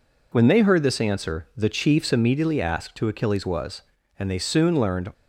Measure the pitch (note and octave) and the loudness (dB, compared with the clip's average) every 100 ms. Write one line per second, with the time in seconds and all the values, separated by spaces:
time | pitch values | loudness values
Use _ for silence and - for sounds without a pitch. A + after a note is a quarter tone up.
0 | _ _ _ B2 A#2 G#3+ G3+ F3+ C#3 - | _ _ _ 4 6 6 4 4 2 -2
1 | A2 G2 - D#2+ - - G#2 - D3+ D3+ | -2 -2 -4 -8 -8 -4 -2 0 2 2
2 | - B2+ A#2 C#3 D#3+ D3 E2+ E2 - - | 2 0 2 0 0 -2 -2 -4 -8 -6
3 | A2 G#2 A2+ G2+ F#2+ E2 C2+ - _ _ | -6 -2 -2 -2 -2 -6 -6 -12 _ _
4 | _ _ G2 F#2 - D#3 E3 D#3+ G#2 F2+ | _ _ -6 -4 -2 0 2 0 0 -2
5 | F2+ - | -6 -12